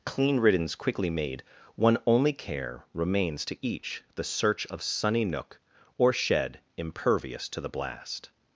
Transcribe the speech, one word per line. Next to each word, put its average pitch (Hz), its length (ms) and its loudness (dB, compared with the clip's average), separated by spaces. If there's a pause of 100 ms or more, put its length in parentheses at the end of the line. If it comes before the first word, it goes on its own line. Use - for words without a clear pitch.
Clean 139 340 2
riddance 92 360 4
quickly 101 340 -2
made, 73 340 -2 (320)
one 113 300 6
only 131 280 4
care 65 600 -8
Remains 85 520 0
to - 160 -8
each, - 420 -6 (120)
the - 80 -4
search - 440 0
of 87 140 -8
sunny 110 440 0
nook, 78 340 -6 (380)
Or 123 140 6
shed 71 480 0 (180)
impervious 82 720 -2
to - 120 -8
the 71 80 -6
blast. - 600 -8 (260)